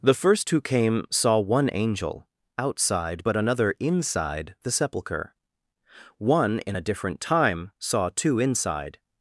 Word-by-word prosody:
The 135 +1 +6
first 195 - +3
who 160 -3 +2
came 115 -5 +1
saw 110 -3 +4
one 120 +7 +2
angel 105 +1 -3 0.3
outside 85 +1 0
but 110 +1 0
another 110 -1 +1
inside 80 - -2
the - - -4
sepulchre. - - -2 0.8
One 115 -2 +2
in 100 -2 -6
a 95 - -4
different - - -4
time 85 +3 +1
saw 90 -1 0
two 145 -8 +2
inside. 85 - -1
110 Hz, 135 wpm, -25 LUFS, 95-130 Hz, 0.8 s, The